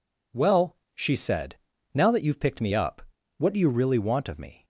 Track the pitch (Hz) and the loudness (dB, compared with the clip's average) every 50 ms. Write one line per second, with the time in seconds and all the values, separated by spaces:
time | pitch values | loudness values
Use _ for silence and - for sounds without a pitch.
0 | _ _ _ _ _ _ - 117 143 196 202 175 180 170 _ _ _ _ _ - | _ _ _ _ _ _ -4 0 2 4 4 4 2 0 _ _ _ _ _ -6
1 | - - 139 110 - - 101 80 69 69 - _ _ _ _ _ _ _ _ 131 | -2 -2 0 0 0 0 -2 -2 -4 -8 -14 _ _ _ _ _ _ _ _ 2
2 | 170 220 240 226 - 151 139 _ - 139 - - 117 101 98 110 90 71 - - | 2 2 2 2 0 -2 -2 _ -2 -4 -2 -2 -2 0 0 0 0 -2 -4 -10
3 | - - _ _ _ _ _ _ 139 196 196 208 180 147 120 120 127 131 131 117 | -20 -20 _ _ _ _ _ _ -2 0 0 2 0 2 2 2 0 2 0 0
4 | 98 107 120 135 - - 80 71 67 - - _ _ | 0 -2 -2 -2 -4 -6 -10 -10 -12 -16 -16 _ _